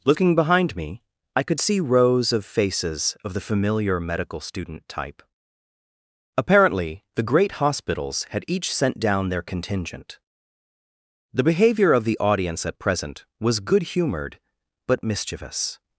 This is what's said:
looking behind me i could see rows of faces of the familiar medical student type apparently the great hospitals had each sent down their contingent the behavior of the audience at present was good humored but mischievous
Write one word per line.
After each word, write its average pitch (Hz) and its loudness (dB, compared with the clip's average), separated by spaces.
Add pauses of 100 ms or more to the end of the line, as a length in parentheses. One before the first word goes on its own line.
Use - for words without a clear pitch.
looking 170 4
behind 165 2
me 82 -8 (320)
i 139 2
could - -2
see 202 0
rows 123 4
of 107 -2
faces 90 -2
of 95 -8
the 95 -4
familiar 101 0
medical 85 -4
student 80 -10
type 71 -10 (1160)
apparently 98 2 (120)
the 117 0
great 143 4
hospitals 76 -2
had - -6
each 92 -4
sent 131 0
down 101 0
their 90 -2
contingent - -8 (1160)
the 123 0
behavior 190 4
of 120 4
the 113 0
audience 92 0
at 82 -6
present 80 -4 (160)
was 110 0
good 180 2
humored 104 -4 (480)
but 127 0
mischievous - -6 (180)